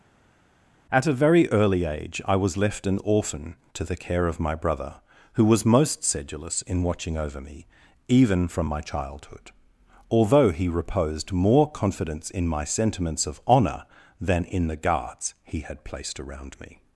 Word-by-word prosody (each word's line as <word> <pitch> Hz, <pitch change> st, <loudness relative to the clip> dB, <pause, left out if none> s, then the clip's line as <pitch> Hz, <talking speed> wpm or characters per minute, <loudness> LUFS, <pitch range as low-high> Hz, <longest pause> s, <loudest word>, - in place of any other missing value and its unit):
At 130 Hz, 0 st, +3 dB
a 155 Hz, -, +4 dB
very 155 Hz, +5 st, +5 dB
early 105 Hz, -5 st, +3 dB
age 75 Hz, -2 st, -6 dB
I 95 Hz, -, +2 dB
was 100 Hz, +1 st, 0 dB
left 105 Hz, 0 st, -2 dB
an 95 Hz, 0 st, 0 dB
orphan 95 Hz, -7 st, -1 dB, 0.2 s
to -, -, -6 dB
the -, -, -6 dB
care 90 Hz, 0 st, -2 dB
of 85 Hz, 0 st, -4 dB
my 75 Hz, -2 st, -2 dB
brother, 80 Hz, -, -5 dB, 0.3 s
who 115 Hz, -, +4 dB
was 110 Hz, 0 st, +4 dB
most 125 Hz, +7 st, +4 dB
sedulous 70 Hz, 0 st, -2 dB
in 90 Hz, -1 st, -3 dB
watching 85 Hz, -2 st, -4 dB
over 75 Hz, -3 st, -7 dB
me, 70 Hz, +1 st, -18 dB, 0.4 s
even 120 Hz, -9 st, +5 dB
from 90 Hz, 0 st, -3 dB
my 75 Hz, -1 st, -4 dB
childhood, 70 Hz, -1 st, -10 dB, 0.6 s
although 115 Hz, +6 st, +5 dB
he 90 Hz, -2 st, -3 dB
reposed 85 Hz, 0 st, -3 dB
more 110 Hz, +12 st, +5 dB
confidence 85 Hz, -, -4 dB
in 90 Hz, -4 st, -3 dB
my 75 Hz, -3 st, -2 dB
sentiments 85 Hz, -1 st, -1 dB
of -, -, -10 dB
honour -, -, +4 dB, 0.4 s
than 85 Hz, 0 st, 0 dB
in 85 Hz, -1 st, -3 dB
the 80 Hz, -, -6 dB
guards 75 Hz, -, -3 dB
he -, -, -8 dB
had -, -, -14 dB
placed -, -, -9 dB
around 70 Hz, 0 st, -14 dB
me. -, -, -19 dB
90 Hz, 165 wpm, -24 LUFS, 80-105 Hz, 0.6 s, very